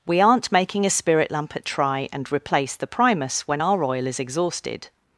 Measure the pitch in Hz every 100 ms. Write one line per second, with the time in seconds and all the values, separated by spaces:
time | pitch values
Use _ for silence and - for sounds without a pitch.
0 | - 175 202 247 - 190 185 202 196 -
1 | - 160 - 151 151 - - - 139 135
2 | 139 143 131 143 - 156 135 - 135 -
3 | 247 156 131 - - 147 170 196 139 127
4 | 131 127 123 147 175 - - 113 - _
5 | _